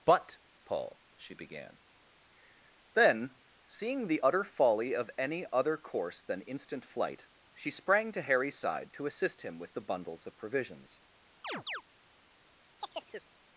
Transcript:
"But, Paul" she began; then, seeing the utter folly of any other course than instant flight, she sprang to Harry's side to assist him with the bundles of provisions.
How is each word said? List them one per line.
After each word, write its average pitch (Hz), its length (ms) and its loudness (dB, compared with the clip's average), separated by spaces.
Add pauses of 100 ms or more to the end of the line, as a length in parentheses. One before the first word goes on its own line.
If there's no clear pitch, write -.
"But, - 360 6 (260)
Paul" - 360 -4 (140)
she - 200 -14
began; 76 440 -14 (1160)
then, 135 400 6 (320)
seeing 240 400 -2
the 156 140 2
utter 175 240 4
folly 123 500 4
of 120 240 -2
any 156 320 -2
other 139 260 2
course 87 460 -4
than 95 200 -4
instant 131 420 -8
flight, 80 420 -4 (300)
she 147 140 -6
sprang 214 420 2
to 196 80 -6
Harry's 135 360 2
side 78 360 -4
to 143 140 -6
assist - 340 -2
him 85 180 -8
with 85 140 -12
the 120 80 -4
bundles 90 440 -6
of - 120 -12
provisions. 107 640 -6 (2500)